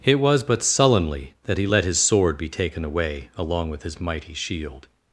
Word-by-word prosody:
It 135 +2 +5
was 140 0 +4
but 115 0 -1
sullenly 80 - +3
that 95 -2 -3
he 100 - -1
let 100 0 +3
his 90 -1 0
sword 90 -4 +4
be 80 - -7
taken 80 -1 -5
away 75 -5 -5
along 85 -2 -3
with 75 - -11
his 85 -2 -10
mighty 85 -4 -7
shield. 75 -5 -8
85 Hz, 200 wpm, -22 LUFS, 75-100 Hz, -, It